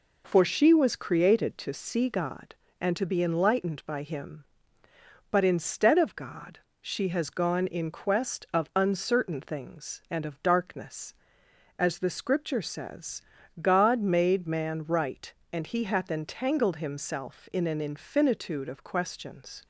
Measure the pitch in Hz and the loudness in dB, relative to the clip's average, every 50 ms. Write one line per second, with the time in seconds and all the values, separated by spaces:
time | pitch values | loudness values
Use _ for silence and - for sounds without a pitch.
0 | _ _ _ _ _ - - 190 175 - - - 285 320 330 311 285 240 - - | _ _ _ _ _ 4 4 4 4 4 2 4 6 8 8 8 6 2 0 -4
1 | - - 175 165 175 190 220 226 165 110 - - - 147 143 - - - - 233 | -4 0 2 4 6 6 4 4 2 -4 -4 -6 -10 -10 -10 -8 -12 -4 -2 0
2 | 247 254 - 190 160 131 - - - _ - _ _ _ _ _ - 180 175 - | 0 0 -2 -4 -4 -4 -8 -12 -16 _ -20 _ _ _ _ _ -2 -2 0 -2
3 | 196 165 180 175 175 170 165 165 180 208 240 247 - 170 156 139 _ - 156 143 | -2 -2 0 0 0 0 2 2 2 2 2 2 -2 -4 -6 -6 _ -8 -8 -8
4 | 147 147 160 143 - - 151 156 143 _ _ _ _ _ _ _ _ _ _ - | -6 -6 -8 -8 -8 -10 -14 -18 -20 _ _ _ _ _ _ _ _ _ _ -20
5 | - - - _ _ _ - 202 190 185 180 170 - - - - - 220 302 349 | -20 -20 -20 _ _ _ 2 4 4 4 2 2 0 -4 -2 4 4 6 6 6
6 | 330 208 - - 143 120 127 160 - - 165 - _ _ _ _ _ - - - | 4 2 -2 -12 -12 -12 -12 -14 -16 -16 -20 -20 _ _ _ _ _ -10 -4 -2
7 | 196 180 170 180 156 - _ - 175 175 175 180 185 - - 175 160 160 160 - | -2 0 0 -2 -2 -2 _ -2 0 0 2 0 -2 -2 -2 -4 -4 -4 -6 -6
8 | - 202 196 226 262 - - - - _ - 170 156 - _ 190 190 196 196 180 | -2 0 2 2 0 -2 -8 -10 -10 _ -2 -2 -2 0 _ 2 2 2 0 -2
9 | - - 240 247 226 - 160 135 - - 156 143 123 123 - 143 - - - - | 0 0 0 0 2 0 -6 -8 -6 -6 -8 -8 -8 -12 -16 -14 -14 -14 -14 -14
10 | _ _ 170 165 151 151 139 _ - 180 175 180 175 - - 139 110 - - - | _ _ -6 -4 -4 -6 -10 _ 2 4 4 4 2 -2 -12 -14 -14 -12 -14 -14
11 | - - _ _ _ _ _ _ _ _ _ _ _ _ _ - 180 175 165 - | -16 -16 _ _ _ _ _ _ _ _ _ _ _ _ _ 0 0 0 0 0
12 | 185 180 - - - - 262 302 _ - 277 226 165 - - 160 131 - - - | -4 -4 -4 -4 0 0 0 0 _ -4 -4 -4 -4 -4 -8 -8 -10 -10 -10 -12
13 | 156 - - - _ _ _ - - _ _ 170 156 190 185 190 202 226 247 240 | -14 -14 -14 -14 _ _ _ -20 -20 _ _ -2 2 4 6 6 6 6 4 2
14 | 208 196 175 170 175 180 185 196 175 160 160 160 156 160 160 160 151 156 165 165 | 2 2 4 4 4 4 2 2 0 -2 -2 -2 -2 -2 -4 -4 -2 0 0 0
15 | 151 131 - _ - - _ _ _ _ - 170 156 - - 233 233 190 208 190 | 0 0 -4 _ -16 -18 _ _ _ _ -6 -6 -6 -4 -4 -4 -2 0 -2 -2
16 | 185 - 165 156 156 - - - 254 262 311 294 247 196 160 147 160 143 143 147 | -2 -2 -4 -4 -4 -8 -8 -4 -2 0 0 2 2 0 0 -2 -6 -6 -6 -8
17 | - - 160 139 135 - - - - - - 185 170 165 156 151 151 147 147 - | -8 -6 -6 -6 -6 -10 -14 -18 -18 -6 -4 -2 0 0 -2 -2 -4 -6 -6 -10
18 | - - - 294 302 277 226 - - - 160 143 135 135 135 - _ - - 180 | -14 -2 0 2 2 2 2 -2 -4 -6 -6 -6 -4 -6 -10 -12 _ -4 -4 -4
19 | 180 - - - - 139 104 135 - - - - - | -4 -4 -8 -12 -14 -14 -14 -16 -18 -18 -18 -18 -18